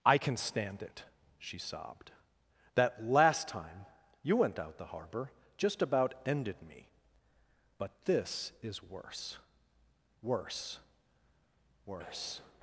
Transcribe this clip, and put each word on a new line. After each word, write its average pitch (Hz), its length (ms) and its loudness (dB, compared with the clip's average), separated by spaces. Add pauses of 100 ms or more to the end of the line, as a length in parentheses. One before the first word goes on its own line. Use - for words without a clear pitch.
I 135 120 10
can 135 200 0
stand 101 440 -4
it," - 240 -12 (320)
she - 200 -12
sobbed; - 540 -10 (640)
"that 123 300 4
last 147 440 6
time 90 380 -10 (360)
you 175 140 4
went 135 220 2
out 80 200 -6
the 85 100 -10
harbor 87 440 -8 (260)
just 202 240 0
about 131 320 4 (120)
ended 131 360 -2
me, - 280 -18 (880)
but - 280 -6
this - 460 0 (100)
is 107 200 -8
worse, - 560 -12 (840)
worse, - 560 -4 (1040)
worse. - 560 -10 (220)